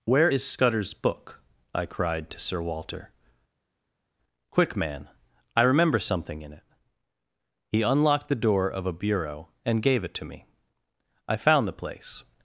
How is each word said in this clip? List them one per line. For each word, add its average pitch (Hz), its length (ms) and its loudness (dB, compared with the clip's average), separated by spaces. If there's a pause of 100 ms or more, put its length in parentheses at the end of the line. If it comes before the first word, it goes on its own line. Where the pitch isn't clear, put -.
"Where 143 260 4
is 135 180 0
Scudder's 113 480 0
book?" - 480 -4 (320)
I 87 140 -2
cried 82 420 -4
to - 100 -14
Sir 87 220 -4
Walter. 80 520 -8 (1400)
"Quick, 175 240 2
man, 76 320 -4 (480)
I 120 60 4
remember 135 360 4
something 80 440 -4
in 73 100 -14
it." 73 100 -20 (1040)
He 110 160 2
unlocked 143 460 2
the 135 80 2
door 101 320 2
of 90 180 -4
a 90 60 0
bureau 80 560 -4 (160)
and 113 180 0
gave 123 220 0
it - 100 -10
to - 100 -8
me. 73 200 -14 (800)
I 110 80 0
found 143 320 4
the - 140 -8
place. - 420 -10 (220)